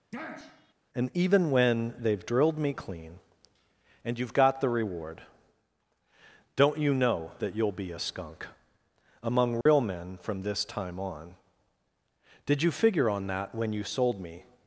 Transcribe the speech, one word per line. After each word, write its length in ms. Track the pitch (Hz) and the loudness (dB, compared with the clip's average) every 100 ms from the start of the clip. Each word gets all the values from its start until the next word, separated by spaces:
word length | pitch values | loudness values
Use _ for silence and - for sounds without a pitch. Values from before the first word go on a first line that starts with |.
| _ 247 302 - - - _ _ _ | _ -12 -10 -12 -16 -20 _ _ _
And 160 | 127 123 | -4 -2
even 360 | 175 180 190 165 | 0 4 4 4
when 440 | 131 123 117 113 - | 4 4 4 -2 -2
they've 280 | 113 104 - | 0 0 0
drilled 320 | 120 156 156 | 2 2 2
me 140 | 147 | -4
clean, 460 | 139 - 85 80 85 _ _ _ _ _ _ _ _ | -4 -10 -10 -12 -18 _ _ _ _ _ _ _ _
and 140 | 117 120 | -6 -4
you've 160 | 123 | -2
got 260 | 139 135 - | 4 4 4
the 80 | 131 | 0
reward, 540 | 120 107 87 80 80 - _ _ _ _ _ _ _ _ _ - - _ - | 0 -2 -4 -10 -12 -20 _ _ _ _ _ _ _ _ _ -20 -20 _ 2
don't 220 | 143 156 | 2 4
you 140 | 147 | 0
know 400 | 131 127 90 82 - | 4 2 2 -4 -6
that 180 | 104 98 | -6 0
you'll 160 | 107 | -2
be 200 | 95 92 | -2 -8
a 60 | 85 | -6
skunk 480 | - - 80 80 - - _ _ _ _ _ _ | -8 -8 -12 -12 -16 -16 _ _ _ _ _ _
among 340 | 117 123 123 117 | 0 2 2 2
real 240 | 151 151 | 4 4
men 380 | 113 90 87 92 | 2 -4 -8 -8
from 220 | - 95 | -6 -4
this 220 | 98 101 | -4 -4
time 360 | - - 92 90 | -6 -6 -6 -6
on? 360 | 95 78 85 85 _ _ _ _ _ _ _ _ _ - | -8 -8 -14 -20 _ _ _ _ _ _ _ _ _ -12
Did 180 | - 143 | -2 2
you 80 | 165 | 2
figure 380 | - 226 180 117 | 4 2 4 2
on 200 | 101 98 | 0 -2
that 260 | 95 98 | -2 -4
when 180 | 113 113 | -2 -2
you 120 | 107 | -2
sold 360 | 104 - 123 101 | -4 0 0 0
me?" 240 | 87 85 - _ | -8 -14 -20 _